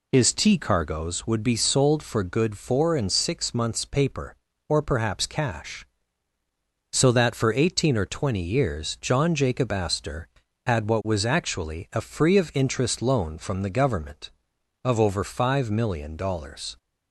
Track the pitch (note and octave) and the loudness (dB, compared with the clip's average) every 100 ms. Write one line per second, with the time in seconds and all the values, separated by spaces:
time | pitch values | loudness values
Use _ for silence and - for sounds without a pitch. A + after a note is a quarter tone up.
0 | _ C3+ A2+ - G#3+ F#3+ - F#2 E2 D#2+ | _ 4 4 2 2 2 2 0 0 -4
1 | E2 F2 - A2+ A2+ A2 - C#3 C#3+ D3+ | -4 -6 -2 -2 0 0 0 2 2 2
2 | - A2+ F2+ A2+ A2+ G#2 - B2+ E3 D#3 | -2 -4 -2 -2 -2 -4 -2 0 2 0
3 | G2 - - E3+ - A#2+ A#2 G#2+ - C#3+ | 0 0 -2 -4 -4 -2 -2 -4 -4 0
4 | C#3 - - - _ _ _ D3+ D3 B2+ | 0 -2 -12 -16 _ _ _ -2 0 -2
5 | A2+ F#2 - - D3+ - - - - _ | 0 -2 -4 -4 -4 -6 -12 -16 -18 _
6 | _ _ _ _ _ _ _ _ _ - | _ _ _ _ _ _ _ _ _ 4
7 | C3 A#2+ A#2+ - A2+ A2+ F3 - D#3+ A2+ | 4 6 2 2 0 2 2 2 2 2
8 | F#2 - C#3+ G#2 E2+ A#2+ G2 D2 D#2 - | 0 -2 -2 -2 -2 0 0 -2 -8 -8
9 | - B2+ E3 D3+ C3 B2 B2 G2 E2+ - | 0 2 2 2 0 0 -2 -2 -2 -4
10 | - D2 - _ _ _ - A#2 G#2+ A2+ | -4 -10 -12 _ _ _ 0 0 2 0
11 | G#2+ G#2+ A2+ E3 - - D#2 D#2+ - A2 | 2 0 2 0 -2 -6 -6 -8 -6 -6
12 | - - D3+ G3 F3 C#3 C3+ - A#2+ - | -6 2 4 4 2 0 0 0 -2 0
13 | A#2 C3+ D#2+ E2 - F#2+ G2 G#2+ C#3 G2 | 0 0 -2 -8 -6 -4 -2 2 2 0
14 | C#2+ - - _ _ _ _ _ B2+ A2+ | -6 -14 -20 _ _ _ _ _ -2 4
15 | G#2+ G2 F#2 - B2 C#3 A#2 G#2 A#2 D#2+ | 2 2 -4 -2 0 0 0 -2 -2 -4
16 | D2 D#2+ F#2+ D2+ - - - - _ _ | -8 -6 -4 -4 -8 -12 -14 -14 _ _
17 | _ | _